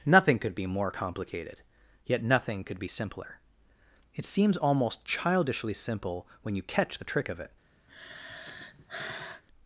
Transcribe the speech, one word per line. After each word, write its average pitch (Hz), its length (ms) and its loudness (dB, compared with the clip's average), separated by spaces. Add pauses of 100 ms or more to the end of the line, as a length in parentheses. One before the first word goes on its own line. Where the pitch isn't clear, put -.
Nothing 156 340 8
could 101 160 -2
be 98 100 -4
more 95 260 0
complicated, 87 720 -6 (440)
yet 120 180 0
nothing 113 400 2
could 98 160 -8
be 98 100 -4
simpler. - 540 -8 (760)
It - 120 -6
seems 196 300 4
almost 139 480 2
childishly 151 680 0
simple 95 540 -2 (160)
when 101 120 -2
you 95 80 -2
catch - 360 0
the - 60 -12
trick - 240 -2
of 85 120 -8
it. - 100 -12 (2250)